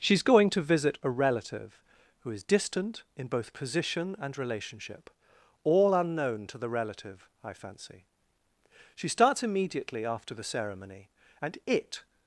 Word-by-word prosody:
She's 200 -4 +5
going 220 -6 +8
to 195 -1 0
visit 150 -2 +2
a 135 - 0
relative 125 -5 -1 0.5
who - - -7
is 100 -3 -10
distant 205 - 0
in 130 -2 -8
both 120 -4 -4
position 170 +6 -3
and 140 0 -8
relationship 120 -6 -8 0.5
all 190 +5 +6
unknown 150 - -1
to 135 - -13
the 120 -1 -6
relative, 105 -4 -6 0.2
I - - -9
fancy. - - -16 0.9
She - - -5
starts 245 +2 +5
immediately 190 - -3
after 115 -1 -6
the 115 - -13
ceremony 95 -2 -7 0.3
and - - -6
it - - -2
135 Hz, 140 wpm, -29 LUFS, 115-185 Hz, 0.9 s, going